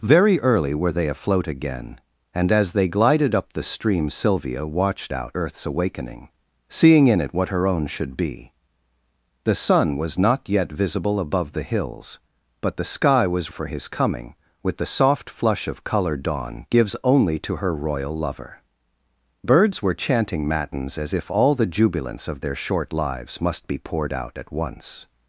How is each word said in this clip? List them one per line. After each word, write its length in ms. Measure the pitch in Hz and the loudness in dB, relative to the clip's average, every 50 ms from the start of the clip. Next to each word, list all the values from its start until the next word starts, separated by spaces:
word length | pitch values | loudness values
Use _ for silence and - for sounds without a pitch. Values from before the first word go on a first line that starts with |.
Very 380 | 107 104 143 175 196 214 196 147 | 6 6 6 6 8 6 4 4
early 340 | - 127 120 92 76 69 73 | 4 4 4 4 2 0 0
were 180 | 76 87 87 | 0 0 0
they 160 | 76 87 82 | 0 0 0
afloat 400 | 76 71 - - 101 98 92 82 | -2 -2 -4 -2 0 0 0 0
again, 520 | 80 76 67 71 69 64 64 58 55 55 - _ _ _ _ _ _ _ | -2 -6 -4 -4 -6 -6 -6 -10 -12 -14 -18 _ _ _ _ _ _ _
and 180 | 92 87 90 | 0 2 2
as 220 | 107 107 104 87 87 | 4 2 2 2 2
they 140 | 104 95 | 0 0
glided 480 | 87 90 104 110 123 151 151 151 123 101 | 2 2 2 4 4 4 2 2 2 0
up 180 | 98 - _ _ | 0 -2 _ _
the 100 | 80 73 | -6 -6
stream 460 | - - - - 110 98 87 78 73 | -6 -8 -2 0 2 2 2 0 -2
Sylvia 560 | - - - 110 98 85 67 67 62 65 76 | -2 0 0 2 2 2 -2 -4 -6 -4 -6
watched 480 | 78 76 87 95 98 92 - - - | -4 -2 0 0 0 -2 -4 -8 -8
out 260 | 69 64 62 - _ | -6 -6 -6 -6 _
earth's 320 | 90 85 78 - - - | -4 -6 -4 -6 -8 -8
awakening, 640 | 76 69 78 90 95 - - 67 58 57 58 - - _ _ _ _ _ _ _ _ | -4 -2 -2 -2 -2 -4 -6 -10 -10 -12 -16 -18 -20 _ _ _ _ _ _ _ _
seeing 400 | - - - 160 160 151 139 127 | 0 6 8 8 8 8 8 6
in 120 | 107 90 | 6 4
it 140 | 73 65 - | 2 0 0
what 140 | 87 92 87 | -2 -2 0
her 180 | 95 90 92 | 0 0 0
own 200 | 98 92 82 76 | 2 2 0 -2
should 300 | 71 - - 82 67 65 | -4 -4 -6 -6 -6 -2
be. 360 | - 87 76 62 - 60 - _ _ _ _ _ _ _ _ _ _ _ _ _ _ _ _ _ _ | -4 -4 -4 -4 -10 -16 -20 _ _ _ _ _ _ _ _ _ _ _ _ _ _ _ _ _ _
The 120 | _ 110 101 | _ 0 0
sun 420 | - - - 190 165 113 80 71 | 0 2 4 4 4 4 2 0
was 220 | 69 80 82 - 90 | -2 -4 -4 0 2
not 300 | 92 110 127 - _ - | 2 2 2 0 _ 0
yet 220 | 101 98 90 - | 0 0 0 -2
visible 480 | 78 76 98 87 - 98 85 104 104 101 | -2 -2 -2 0 0 -2 -2 0 -2 -2
above 340 | 87 76 92 92 85 71 | -2 0 -2 -2 -2 -2
the 100 | - 80 | -4 -8
hills, 580 | 69 - 117 107 80 62 57 55 - - - - _ _ _ _ _ _ _ _ | -4 -2 -2 -2 -2 -4 -8 -12 -14 -16 -18 -18 _ _ _ _ _ _ _ _
but 160 | - - - | -4 -4 -2
the 80 | - 170 | -2 -4
sky 420 | - - - - 147 135 127 107 | -4 -2 0 2 4 4 4 2
was 260 | 90 87 90 82 | 2 0 -2 -4
for 180 | - - - 80 | -6 -8 -8 -8
his 220 | 73 73 73 - | -6 -6 -8 -8
coming, 460 | - - - 139 113 80 60 58 62 - _ _ _ _ _ - | -10 -4 -2 -2 -2 -2 -4 -8 -14 -18 _ _ _ _ _ -4
with 140 | 92 90 | -4 -2
the 80 | - 87 | -2 -6
soft 440 | - - - 139 135 143 - - - | -4 0 2 2 2 2 -2 -6 -20
flush 380 | - - - 113 104 - - | -10 -2 0 0 0 0 -4
of 160 | - 67 - _ | -8 -8 -8 _
color 320 | - - 104 92 85 78 | -2 0 0 2 0 -2
dawn 500 | 69 65 90 76 69 62 58 57 57 - _ | -2 -2 -4 -4 -4 -6 -8 -10 -12 -6 _
gives 260 | - 117 113 104 - - - | 4 4 4 4 -2 -2 2
only 340 | 123 135 143 113 85 80 78 | 4 4 4 4 2 0 -2
to 180 | - - 92 | -4 -6 -4
her 180 | 76 98 92 82 | -2 -2 -2 -2
royal 400 | 73 71 78 73 69 67 71 78 | -2 -2 -2 -2 -2 -2 -4 -4
lover. 440 | 80 78 71 69 - 60 60 - - _ _ _ _ _ _ _ _ _ _ _ _ _ _ _ _ - | -4 -4 -4 -6 -8 -14 -16 -18 -20 _ _ _ _ _ _ _ _ _ _ _ _ _ _ _ _ 0
Birds 380 | - 127 165 208 214 185 - | 4 4 6 6 4 0 0
were 120 | - 95 87 | 0 0 0
chanting 540 | - - - 135 117 110 - 90 78 76 | 0 0 0 2 2 2 0 -2 -2 0
matins 500 | 73 78 78 73 - - 69 67 69 - | 0 0 -2 -2 -4 -6 -6 -6 -4 -4
as 160 | 78 76 76 98 | -6 -4 -2 -2
if 160 | 85 - - | -4 -2 0
all 240 | - 101 120 139 147 | 2 4 4 4 4
the 140 | 123 113 | 2 0
jubilance 600 | 92 80 101 113 104 82 82 65 62 57 58 - | -2 2 2 2 2 2 -2 -4 -4 -8 -8 -8
of 120 | - 76 67 | -8 -8 -6
their 160 | - 71 69 | -4 -6 -6
short 380 | - - - 101 87 73 _ | -6 -4 -2 -2 -2 -2 _
lives 480 | 78 78 78 69 65 62 62 - - - | -2 -2 -2 -2 -4 -6 -10 -12 -8 -2
must 260 | 82 87 - - _ | -2 -2 -2 -4 _
be 120 | - 71 - | -6 -8 -6
poured 340 | _ - 87 80 76 73 | _ -6 -4 -4 -2 -4
out 260 | 71 65 62 58 _ - | -4 -6 -8 -8 _ -14
at 140 | - - | -14 -8
once. 540 | 73 76 82 67 55 - - - - - - _ _ _ _ | -6 -4 -4 -6 -6 -10 -12 -12 -12 -12 -14 _ _ _ _